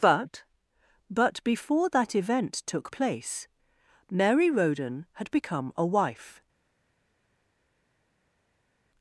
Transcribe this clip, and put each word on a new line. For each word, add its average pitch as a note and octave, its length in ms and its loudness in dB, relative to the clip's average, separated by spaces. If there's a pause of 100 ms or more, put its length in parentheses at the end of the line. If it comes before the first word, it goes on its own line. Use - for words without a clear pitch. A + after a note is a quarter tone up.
But - 440 2 (680)
but A#3 320 0
before D4+ 460 0
that A#3+ 260 0
event G#3+ 500 -2
took - 280 -8
place - 560 -6 (640)
Mary A3+ 400 4
Roden D3+ 600 -2
had - 180 -10
become C#3 460 -2
a E3+ 100 0
wife. F3 560 -2 (2500)